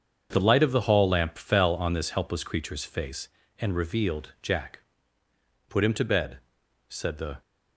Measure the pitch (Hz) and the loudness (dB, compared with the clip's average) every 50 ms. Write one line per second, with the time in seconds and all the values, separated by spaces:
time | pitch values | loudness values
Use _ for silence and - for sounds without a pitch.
0 | _ _ _ _ _ _ - 98 92 107 120 139 151 135 127 123 101 - 107 104 | _ _ _ _ _ _ 0 2 4 6 6 6 4 2 2 -2 2 4 6 6
1 | 101 92 92 87 82 80 - - - - 107 101 92 85 87 85 87 85 85 82 | 6 4 4 2 0 -2 -4 -12 -4 0 2 4 4 4 2 0 0 0 0 0
2 | 80 - - 95 90 - 90 82 - - - 82 - - 90 78 - - - - | -2 -2 -4 -4 -4 -2 -6 -6 -6 -6 -6 -6 -6 -6 -12 -12 -12 -10 -8 -8
3 | 76 67 65 - - _ _ _ _ _ _ _ 120 101 90 85 85 82 - 117 | -8 -8 -10 -14 -14 _ _ _ _ _ _ _ -6 -4 -2 -2 -4 -2 -2 -2
4 | 107 90 78 76 - - _ _ - - 95 80 67 - - _ _ _ _ _ | -2 -2 -2 -4 -10 -14 _ _ -4 -4 -4 -4 -4 -10 -20 _ _ _ _ _
5 | _ _ _ _ _ _ _ _ _ _ _ _ _ _ - 101 98 110 107 - | _ _ _ _ _ _ _ _ _ _ _ _ _ _ 0 2 2 2 0 0
6 | 123 104 104 90 76 69 69 - _ _ _ _ _ _ _ _ _ _ - - | 0 0 0 0 0 -4 -12 -18 _ _ _ _ _ _ _ _ _ _ -14 -6
7 | - 85 78 78 80 76 69 69 _ _ _ _ _ _ _ | -6 -6 -6 -6 -8 -10 -10 -12 _ _ _ _ _ _ _